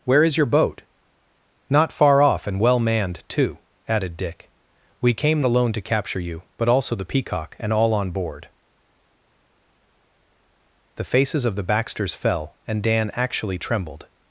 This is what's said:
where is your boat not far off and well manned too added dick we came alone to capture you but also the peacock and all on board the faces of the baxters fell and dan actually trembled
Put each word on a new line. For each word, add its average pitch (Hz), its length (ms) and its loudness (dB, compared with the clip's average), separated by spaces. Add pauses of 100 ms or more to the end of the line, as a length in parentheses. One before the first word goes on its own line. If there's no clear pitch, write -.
where 139 200 4
is 160 140 2
your 156 80 4
boat 123 360 0 (880)
not 151 220 2
far 143 300 6
off 127 260 2
and 95 120 -2
well 123 200 4
manned 113 480 -2
too 95 320 -2 (280)
added 95 300 -2
dick 85 340 -8 (480)
we 123 140 4
came 151 300 0
alone 120 280 2
to 104 100 -6
capture 104 380 -4
you 85 240 -6 (120)
but 117 120 0
also 123 280 0
the 95 100 -6
peacock 90 520 -4
and 107 140 -4
all 110 220 2
on 98 160 -2
board 85 380 -6 (2500)
the 107 60 -6
faces 135 420 0
of 101 100 0
the 98 80 -4
baxters 107 500 -2
fell 82 440 -4 (100)
and 107 160 -4
dan 113 300 0
actually 110 440 -4
trembled 85 500 -6 (220)